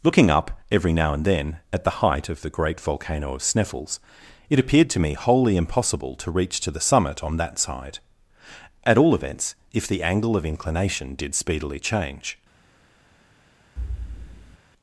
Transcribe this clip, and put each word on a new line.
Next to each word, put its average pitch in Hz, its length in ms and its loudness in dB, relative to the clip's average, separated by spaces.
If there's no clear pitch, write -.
Looking 151 280 6
up, - 280 0
every 90 220 4
now 80 200 2
and 73 120 -4
then, 78 340 0
at 92 120 -4
the - 180 0
height 82 260 2
of 80 140 -8
the 78 80 -8
great 80 300 -2
volcano 73 560 -6
of 65 80 -8
Sneffels, - 560 -2
it 147 80 4
appeared 143 340 4
to - 80 0
me 78 140 2
wholly 120 420 4
impossible 82 600 -2
to - 160 -8
reach 90 300 -2
to 85 100 -4
the 73 100 -10
summit 85 420 2
on 78 140 -4
that 82 220 -4
side; 65 400 -8
at 117 140 6
all 151 160 6
events, 69 400 -4
if - 160 -2
the 95 140 -2
angle 107 340 0
of 90 80 0
inclination 80 720 -4
did 71 220 -8
speedily 73 420 -4
change. 73 640 -6